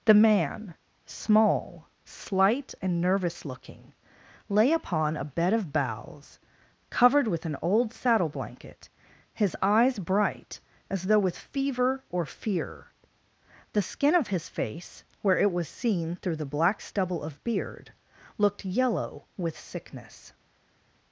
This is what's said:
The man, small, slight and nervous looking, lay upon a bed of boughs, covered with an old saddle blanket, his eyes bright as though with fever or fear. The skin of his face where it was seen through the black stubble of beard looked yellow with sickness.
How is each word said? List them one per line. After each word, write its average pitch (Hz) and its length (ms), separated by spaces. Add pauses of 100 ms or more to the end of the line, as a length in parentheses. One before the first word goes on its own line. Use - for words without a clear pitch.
The 214 100
man, 208 580 (320)
small, 175 800 (160)
slight 202 800
and 180 180
nervous 185 460
looking, 120 480 (560)
lay 214 220
upon 160 440
a 151 100
bed 170 280
of 208 180
boughs, 135 680 (500)
covered 247 380
with 170 180
an 156 160
old 214 320
saddle - 360
blanket, - 600 (420)
his - 300
eyes 233 380
bright 185 600 (300)
as 180 140
though 208 160
with 190 180
fever 262 720
or 175 160
fear. 135 600 (880)
The 202 100
skin - 320
of 311 140
his 185 200
face 127 540 (180)
where 185 180
it 196 120
was 170 160
seen 175 520
through 165 180
the 151 100
black 156 340
stubble 180 420
of 151 220
beard 160 480 (460)
looked 202 260
yellow 185 640 (120)
with 170 220
sickness. - 760 (800)